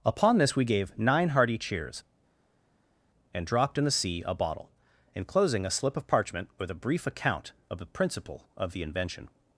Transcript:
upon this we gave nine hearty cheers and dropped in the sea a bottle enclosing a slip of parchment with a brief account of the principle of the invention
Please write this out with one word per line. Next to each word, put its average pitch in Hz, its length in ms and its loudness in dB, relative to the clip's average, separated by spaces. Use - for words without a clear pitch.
upon 208 360 4
this 143 160 4
we 131 100 4
gave 101 320 0
nine 143 320 4
hearty 120 300 4
cheers 80 440 -6
and 87 120 -4
dropped 123 320 0
in 143 80 2
the 143 60 0
sea 87 340 -2
a 90 80 -2
bottle 80 380 -4
enclosing 107 520 0
a 92 40 -2
slip - 260 -2
of - 100 -8
parchment 110 500 0
with 92 140 -6
a 90 40 -6
brief 151 300 -4
account - 480 -4
of 95 80 -8
the 82 100 -12
principle - 680 -6
of 90 160 -4
the 92 80 -6
invention 87 480 -6